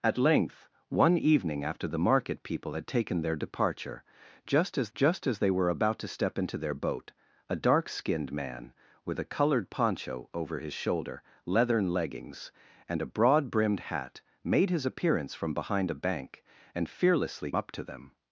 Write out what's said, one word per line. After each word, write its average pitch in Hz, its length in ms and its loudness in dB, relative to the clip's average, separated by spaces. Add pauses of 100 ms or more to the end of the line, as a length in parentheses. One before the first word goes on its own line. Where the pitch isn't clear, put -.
At 113 140 2
length, 127 500 2 (220)
one 135 260 6
evening 95 480 2
after 78 240 -4
the 80 120 -2
market 117 420 2
people 80 320 -6
had 78 140 -6
taken 107 340 0
their 80 140 0
departure, 78 680 -4 (440)
just 160 300 2
as 120 180 -2
just 156 300 2
as 113 120 0
they 98 140 2
were 90 180 2
about 107 300 0
to 104 80 -6
step - 320 -2
into 95 180 -2
their 76 160 -2
boat, 69 380 -4 (360)
a - 80 -2
dark 143 320 2
skinned 78 440 -4
man, 62 420 -6 (320)
with 85 140 -2
a 78 40 -4
coloured 143 460 0
poncho 87 640 -2
over 80 240 -4
his 76 160 -6
shoulder, 78 480 -2 (240)
leathern 110 440 2
leggings, 69 600 -4 (360)
and 85 120 -2
a 69 120 -4
broad 131 400 4
brimmed 107 280 2
hat, 67 420 -6 (220)
made 147 280 2
his 165 140 -2
appearance 110 500 0
from 80 180 -4
behind 95 380 0
a 71 100 -6
bank, 85 420 -4 (300)
and 85 160 -2
fearlessly 98 640 0
up 98 180 -4
to - 120 -8
them. 67 300 -14 (180)